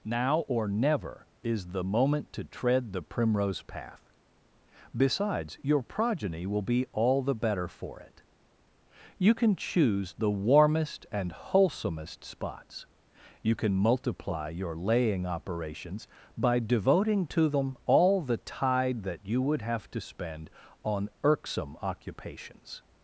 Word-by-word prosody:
Now 125 +7 +1
or 115 -5 0
never 135 +9 -1 0.2
is 115 -6 -2
the 90 0 -4
moment 130 +10 +1
to - - -6
tread 125 -3 0
the 95 -3 -5
primrose 100 -3 0
path. - - -13 0.9
Besides, 200 +10 0
your 145 -1 +2
progeny 110 - -2
will 105 +1 -1
be 120 +5 +1
all 125 +5 +3
the 135 +1 0
better 105 -5 -1
for - - -11
it. - - -22 1.0
You 210 +5 +6
can 225 -4 +3
choose 100 - +1
the 105 -1 +1
warmest 150 +10 +4
and 95 -5 -3
wholesomest 145 - 0
spots; - - -9 0.6
you 115 +1 +2
can 105 -2 0
multiply 95 -7 0
your 85 +1 -5
laying 100 +1 +1
operations 85 +1 -6 0.3
by 120 0 +3
devoting 170 - +3
to 160 0 +2
them 135 -2 -1
all 190 +1 +6
the 120 -6 -1
tide 130 -4 -1
that 95 +1 -7
you 125 +4 +1
would 150 +3 +1
have 115 -1 -4
to - - -5
spend 80 -2 -9 0.3
on 105 -1 -2
irksome 90 - 0
occupations. - - -9
115 Hz, 135 wpm, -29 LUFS, 95-140 Hz, 1.0 s, You